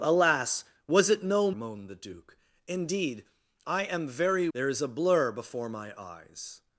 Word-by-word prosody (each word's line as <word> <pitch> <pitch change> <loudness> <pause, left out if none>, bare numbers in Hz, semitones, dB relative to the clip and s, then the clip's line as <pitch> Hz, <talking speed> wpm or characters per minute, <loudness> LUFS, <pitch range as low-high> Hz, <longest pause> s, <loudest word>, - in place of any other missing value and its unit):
"Alas, 155 -6 +4 0.2
was 190 +5 +6
it 210 -2 +3
no?" 200 +1 +2
moaned 105 - -11
the 100 - -14
Duke. 90 -3 -18 0.3
"Indeed, 175 - -3 0.4
I 190 +2 0
am 175 -6 -4
very; 175 +7 +1
there 130 +2 -2
is 135 +1 -2
a 145 - -1
blur 170 +7 +2
before 120 -1 -8
my 105 -2 -10
eyes. - - -14
155 Hz, 160 wpm, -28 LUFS, 115-185 Hz, 0.4 s, was